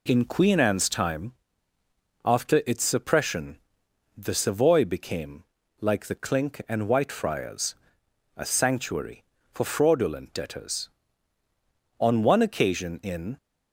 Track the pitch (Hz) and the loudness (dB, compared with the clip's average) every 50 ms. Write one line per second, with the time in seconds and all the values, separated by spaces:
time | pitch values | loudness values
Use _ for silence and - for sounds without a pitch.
0 | _ - 131 120 120 - - - 180 208 202 170 127 107 98 92 - - - - | _ 2 2 2 2 0 2 4 4 4 6 4 4 4 2 0 -2 -2 0 -2
1 | 98 85 80 76 90 117 _ _ _ _ _ _ _ _ _ _ _ _ _ _ | -2 -2 -2 -6 -8 -12 _ _ _ _ _ _ _ _ _ _ _ _ _ _
2 | _ _ _ _ - 110 120 123 - - 156 151 - 120 117 - - - - 120 | _ _ _ _ 0 2 2 2 2 2 2 2 2 0 -4 -2 -2 -2 -2 -2
3 | _ - - 156 - - - 85 73 71 - _ _ _ _ _ _ _ _ _ | _ 2 2 2 2 0 -4 -6 -6 -8 -14 _ _ _ _ _ _ _ _ _
4 | _ _ _ - 101 - 95 - - 117 101 98 127 160 175 160 120 85 92 85 | _ _ _ -10 -6 -4 -4 -2 -2 -2 0 4 4 6 6 6 4 2 -2 -6
5 | - - 104 85 76 71 71 76 _ _ _ _ _ _ _ _ 107 104 104 95 | -6 -8 -8 -8 -8 -10 -14 -18 _ _ _ _ _ _ _ _ 0 0 0 0
6 | - - 101 _ - - 135 135 139 143 - - - - 113 110 107 101 123 135 | -4 -8 -10 _ -4 -2 -2 -2 -2 -4 -8 -12 -8 -6 -4 -4 0 2 2 0
7 | 143 - - - - 82 76 69 62 57 53 - - - - _ _ _ _ _ | 0 -2 -6 -6 -4 -4 -4 -4 -8 -10 -8 -8 -8 -8 -8 _ _ _ _ _
8 | _ _ _ _ _ _ _ - 76 - - - 127 127 131 120 - - 95 76 | _ _ _ _ _ _ _ -12 -6 -4 0 2 2 2 0 -2 -4 -6 -6 -6
9 | 60 57 58 _ _ _ _ _ _ _ _ - 117 - - - 147 160 165 139 | -6 -8 -12 _ _ _ _ _ _ _ _ -4 -4 -4 2 2 4 4 4 4
10 | 107 82 76 69 - _ _ - 73 - - - - - - - - _ _ _ | 2 -2 -2 -6 -12 _ _ -8 -8 -8 -10 -14 -10 -8 -8 -8 -8 _ _ _
11 | _ _ _ _ _ _ _ _ _ _ _ _ _ _ _ _ _ _ _ _ | _ _ _ _ _ _ _ _ _ _ _ _ _ _ _ _ _ _ _ _
12 | 113 117 120 113 107 120 180 226 233 208 - - 131 98 87 - 92 85 85 80 | 2 2 4 4 4 4 4 4 2 0 0 0 0 0 2 -2 -4 -8 -8 -8
13 | - 98 90 85 82 101 135 _ _ _ _ _ _ _ | -8 -8 -6 -6 -8 -10 -10 _ _ _ _ _ _ _